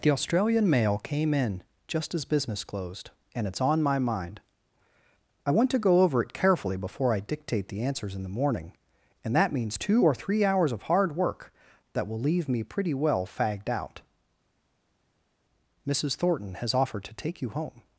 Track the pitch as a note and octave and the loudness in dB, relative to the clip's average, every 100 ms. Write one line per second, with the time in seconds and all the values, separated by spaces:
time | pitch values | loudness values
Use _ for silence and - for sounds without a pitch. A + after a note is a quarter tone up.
0 | D3+ C#3 - E3+ A3 A3+ G#3 C3 A2 G2+ | 2 2 0 0 2 2 4 4 4 0
1 | - D3 D#3 D3 A#2+ F#2+ - _ - D#3+ | -2 -2 0 2 0 -2 -10 _ -6 -4
2 | - E3 C3+ D3+ A#2+ G#2 - G2+ F2+ F#2 | -2 -6 0 0 0 -6 -6 -6 -6 -10
3 | - _ _ A#2+ G2+ - C3+ D#3+ D3 C#3 | -16 _ _ -4 -4 0 0 2 2 0
4 | B2 G#2 F2 G#2+ _ _ _ _ _ _ | 0 -2 -4 -10 _ _ _ _ _ _
5 | _ _ _ _ - D#3+ B3+ B3+ G#3 F3+ | _ _ _ _ 0 2 2 2 4 6
6 | F#3 C3 - - F#3+ F3+ G2 G2 F#2 - | 6 4 -2 0 2 2 0 -4 -6 -2
7 | C3 G#2 G2+ D3+ - A2+ F#2+ G2+ B2+ C3+ | 0 0 -2 -8 -2 -4 -2 -4 -4 -4
8 | G2+ G2 F#2+ G#2 C#3+ G#2 D#2+ _ _ _ | -6 -6 -6 -2 0 -2 -6 _ _ _
9 | _ _ A2+ C3+ G3 C#3 A2+ - - A3+ | _ _ 0 2 2 0 -4 -4 0 4
10 | F3 B2+ - G#3+ G3+ G3 D#3+ A2+ - F3+ | 4 2 -2 2 2 2 2 0 0 2
11 | F#3+ D3 D#3+ - - _ - _ _ B2 | 2 0 -2 -2 -16 _ -20 _ _ -6
12 | G#2+ A2 C3+ F3+ C#3+ A#2+ G#2+ - F#3 C3+ | -4 -2 0 0 0 -2 -2 -4 -2 0
13 | D3+ G#2+ F#2 - A2+ G2+ - A2+ D#2+ - | 2 0 -2 0 0 0 -2 -4 -4 -12
14 | _ _ _ _ _ _ _ _ _ _ | _ _ _ _ _ _ _ _ _ _
15 | _ _ _ _ _ _ _ _ - C#3+ | _ _ _ _ _ _ _ _ -4 -2
16 | D3 - F3+ C#3+ G2+ F#2 A#2+ C3 C3 G#2+ | -2 0 0 0 -4 -6 -2 0 0 -2
17 | - - D#3 F3 A#2 A2+ D#3 B2 _ | -10 -8 -8 -6 -6 -6 -8 -12 _